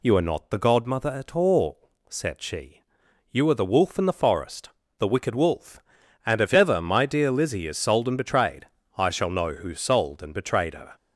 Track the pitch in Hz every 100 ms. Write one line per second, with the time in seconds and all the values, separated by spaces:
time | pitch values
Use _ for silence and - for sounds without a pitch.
0 | 123 98 85 78 _ 104 117 120 120 131
1 | 151 135 - 165 180 175 78 - _ _
2 | _ - 87 - - 82 67 _ _ _
3 | _ _ _ 120 151 120 95 123 190 -
4 | 190 - 127 87 65 - - _ _ _
5 | 101 123 - 120 165 - - - _ _
6 | _ _ - 110 107 185 190 92 85 104
7 | 139 151 143 131 160 104 78 76 - 110
8 | 120 127 127 135 104 67 - _ _ -
9 | 92 - 90 92 85 - 92 82 - 127
10 | 76 73 78 78 - 101 85 - - -
11 | _